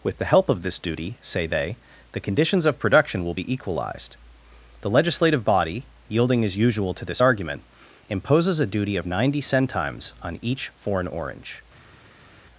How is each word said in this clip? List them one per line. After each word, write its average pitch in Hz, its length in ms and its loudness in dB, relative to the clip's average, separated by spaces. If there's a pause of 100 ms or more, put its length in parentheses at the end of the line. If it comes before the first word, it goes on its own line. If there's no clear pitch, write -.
With 98 140 -4
the - 80 -4
help 185 240 4
of 92 140 0
this 90 160 -4
duty, 85 420 -6
say - 240 -4
they, 80 320 -4 (360)
the 113 60 -6
conditions 151 460 0
of 151 140 0
production 117 440 2
will 87 120 -4
be 92 180 -6
equalized. 65 640 -6 (640)
The 98 100 -4
legislative 151 540 4
body, 95 440 2 (200)
yielding 120 360 4
as 95 120 -2
usual 104 380 2
to - 120 -8
this - 160 -2
argument, 101 440 2 (440)
imposes 156 540 2
a 117 60 2
duty 101 300 -2
of 87 120 -4
ninety 123 340 0
centimes 95 800 -2
on 85 220 -8
each 131 280 -6
foreign 92 380 -4
orange. 69 560 -10 (960)